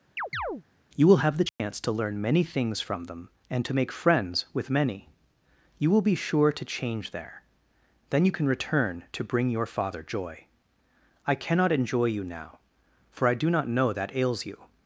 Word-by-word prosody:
You 150 +4 +7
will 195 -2 +10
have 155 -2 +1
the 180 - +4
chance 110 - -3
to 120 - -1
learn 105 -2 -3
many 150 +12 +3
things 125 -10 -2
from 95 -5 -6
them 85 0 -13 0.2
and 125 -2 -2
to - - -4
make 130 -2 +1
friends 100 - +2
with - - -4
many. 130 -8 0 0.7
You 155 +3 +3
will 215 +2 +6
be 210 -3 +3
sure 150 -2 +3
to 150 - -8
change 115 -6 -5
there, - - -11 0.7
then 140 +6 +3
you 190 - +5
can 155 -5 -1
return 130 - 0
to - - -4
bring 125 +1 0
your 115 -1 -1
father 95 -6 -4
joy. 80 - -8 0.8
I - - +2
cannot 170 +1 +2
enjoy 125 -3 +1
you 105 -4 -1
now, 80 -3 -11 0.5
for 125 - 0
I 120 - +4
do 155 +8 +1
not 165 -4 +1
know 125 0 +2
that 100 +4 -5
ails 125 -4 0
you. - - -13
125 Hz, 185 wpm, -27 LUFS, 105-150 Hz, 0.8 s, will